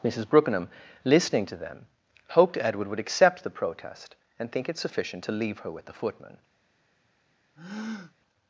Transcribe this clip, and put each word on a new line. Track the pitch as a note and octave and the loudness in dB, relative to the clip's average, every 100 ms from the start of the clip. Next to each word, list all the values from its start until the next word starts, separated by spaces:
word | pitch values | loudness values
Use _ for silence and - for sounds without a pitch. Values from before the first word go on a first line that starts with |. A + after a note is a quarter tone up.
Missus | A#2+ A2+ | -2 -4
Brookenham, | G#2+ D3+ D3+ G2 F2 - - - | 6 6 6 -2 -4 -14 -20 -6
listening | B2+ D#3 - B2+ G2 | 4 4 6 -2 -2
to | |
them, | F2 D#2+ - - _ _ _ - | -8 -12 -12 -20 _ _ _ 2
hoped | - F3+ E3+ | 4 4 2
Edward | A#2+ G2+ G2+ | -2 -2 -4
would | G#2 | -4
accept | G#2+ - F#3 F3+ | -6 6 6 6
the | G2+ | -10
protest | - F#2 E2 - - - - _ _ | -4 -4 -4 -14 -16 -20 -20 _ _
and | A#2 | -6
think | C3 C3 | -4 -4
it | E3 | -6
sufficient | C#3 - F2+ F2+ | -4 -4 -6 -8
to | - | -6
leave | G#2+ A2 G#2 | -2 -4 -4
her | F#2 | -10
with | D#2+ - | -12 -14
the | |
footman. | - A2 - - - _ _ _ _ _ _ _ _ _ _ _ D3 F3 G#3+ A3 G#3+ E3 _ _ _ | -6 -6 -6 -20 -20 _ _ _ _ _ _ _ _ _ _ _ -20 -14 -10 -8 -10 -14 _ _ _